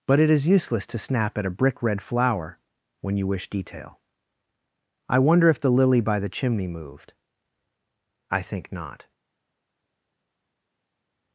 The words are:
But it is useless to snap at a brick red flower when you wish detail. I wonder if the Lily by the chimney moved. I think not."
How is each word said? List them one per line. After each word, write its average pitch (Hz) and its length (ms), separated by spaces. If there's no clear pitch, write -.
But 139 120
it 156 100
is 147 180
useless 170 400
to - 100
snap 113 400
at 98 80
a 95 60
brick 127 300
red 104 200
flower 120 580
when 98 160
you 98 100
wish 95 220
detail. - 500
I 127 120
wonder 165 300
if 156 100
the 135 100
Lily 127 320
by 104 180
the 98 100
chimney 110 380
moved. 78 460
I 95 120
think 92 300
not." 80 360